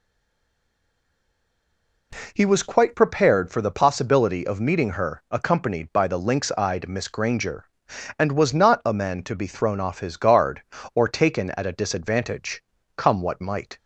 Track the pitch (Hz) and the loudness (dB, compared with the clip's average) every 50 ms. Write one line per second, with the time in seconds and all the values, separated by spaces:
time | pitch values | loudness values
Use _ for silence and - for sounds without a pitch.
0 | _ _ _ _ _ _ _ _ _ _ _ _ _ _ _ _ _ _ _ _ | _ _ _ _ _ _ _ _ _ _ _ _ _ _ _ _ _ _ _ _
1 | _ _ _ _ _ _ _ _ _ _ _ _ _ _ _ _ _ _ _ _ | _ _ _ _ _ _ _ _ _ _ _ _ _ _ _ _ _ _ _ _
2 | _ _ - - - - _ - 202 196 196 185 - - - - 240 233 - - | _ _ -18 -18 -18 -8 _ 0 4 4 4 2 2 2 4 4 4 4 4 2
3 | 226 - - - 202 160 110 95 90 85 - 117 101 101 - - 143 143 139 - | 2 2 4 4 4 6 6 4 2 -2 -4 -2 -2 -2 0 4 2 4 4 2
4 | 143 113 139 139 117 101 92 90 82 - 101 98 110 139 180 175 135 104 90 95 | 0 2 4 4 4 2 0 -2 -4 -4 -4 -2 -2 0 0 0 0 -2 -2 -4
5 | 92 78 76 - _ _ - - - - 175 165 - - 95 80 82 - _ 101 | -4 -4 -6 -10 _ _ -6 -6 0 0 -2 0 0 -4 -6 -6 -8 -2 _ 0
6 | 95 90 92 87 90 110 127 143 - - - - 101 95 92 92 - 87 92 95 | 0 0 -2 -2 0 0 0 0 -2 -4 -2 -2 -2 -2 -2 -4 -6 -6 -8 -8
7 | - - - 107 107 117 123 113 92 90 69 - _ _ _ _ _ _ - - | -8 -8 -6 -4 -2 -2 0 -2 -2 -4 -6 -8 _ _ _ _ _ _ -18 -16
8 | - - - - 151 151 139 147 156 131 139 160 190 226 240 233 _ 120 110 101 | -16 -16 -2 0 0 2 4 2 2 2 4 4 6 6 4 4 _ -2 0 0
9 | 98 95 90 90 87 - 110 92 104 92 - - 120 110 101 98 95 92 90 - | -2 -4 -4 -6 -6 -8 -8 -6 -8 -8 -4 -2 -2 -2 -2 -2 -4 -6 -6 -6
10 | 104 87 87 - - 113 120 107 78 67 67 - _ _ - - - - _ 120 | -10 -10 -8 0 4 4 6 6 4 0 -4 -10 _ _ -20 -18 -18 -4 _ 0
11 | 117 110 - - 160 160 - 120 95 92 - - 98 95 90 - 104 - - 92 | 0 0 2 0 0 0 0 -2 -4 -4 -6 -6 -6 -6 -4 -4 -6 -4 -4 -6
12 | 82 - 110 120 117 - 110 - - - - - _ _ _ _ _ _ _ - | -4 -2 -2 -2 -2 -4 -8 -8 -10 -12 -12 -12 _ _ _ _ _ _ _ 0
13 | - 151 117 95 87 87 - _ 90 92 101 92 - _ - _ _ | 2 2 2 2 -2 -4 -4 _ -6 -6 -6 -8 -8 _ -20 _ _